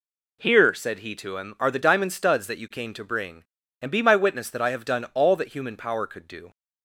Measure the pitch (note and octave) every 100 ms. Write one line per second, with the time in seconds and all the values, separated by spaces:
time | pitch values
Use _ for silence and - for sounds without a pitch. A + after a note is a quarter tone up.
0 | _ _ _ _ E3+ A#3 C#3 - A#2+ G#2
1 | A2 G2+ G2+ F#2+ G2 - C3 C3 D#3 F#3+
2 | F#3+ - F#3 C3+ G2+ G2 A2 - A#2 G#2+
3 | G2+ A2+ F#2 E2 _ _ _ _ B2+ G3
4 | A#3 G#3 G3 B2 A2 A#2+ A#2+ B2+ A2+ B2
5 | A#2 C3 D#3 F#3 - C#3+ B2+ G#2+ A#2 A2+
6 | G2+ F#2 E2 E2+ F2 _ _ _